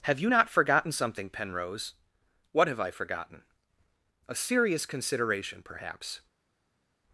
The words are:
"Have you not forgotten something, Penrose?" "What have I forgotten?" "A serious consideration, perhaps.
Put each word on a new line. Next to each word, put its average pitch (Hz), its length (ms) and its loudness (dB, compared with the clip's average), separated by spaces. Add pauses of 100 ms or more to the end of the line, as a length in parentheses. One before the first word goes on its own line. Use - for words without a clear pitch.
"Have 139 140 2
you 208 120 2
not 233 200 4
forgotten 151 440 4
something, 104 360 -4
Penrose?" 92 640 -6 (580)
"What 165 160 6
have 120 100 -4
I 95 100 0
forgotten?" 85 540 -6 (840)
"A 127 60 -6
serious 226 500 2
consideration, 113 760 -2
perhaps. - 600 -12 (920)